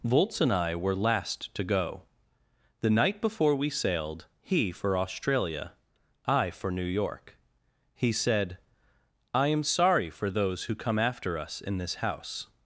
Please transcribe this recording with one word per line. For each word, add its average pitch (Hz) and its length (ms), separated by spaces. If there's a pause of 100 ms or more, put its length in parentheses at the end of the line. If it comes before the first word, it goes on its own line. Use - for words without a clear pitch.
Volz 139 380
and 139 100
I 85 240
were 95 200
last 104 580
to 101 100
go. 92 400 (760)
The 113 100
night 139 320
before 160 340
we 139 140
sailed, 82 560 (160)
he 127 300
for 95 260
Australia, 92 760 (520)
I 127 240
for 95 220
New 90 140
York, 92 520 (560)
he 120 180
said:" 101 460 (760)
I 135 140
am 151 160
sorry 165 460
for 101 200
those 95 340
who 110 120
come 110 240
after 110 380
us 78 240
in 98 160
this 90 180
house." - 520 (180)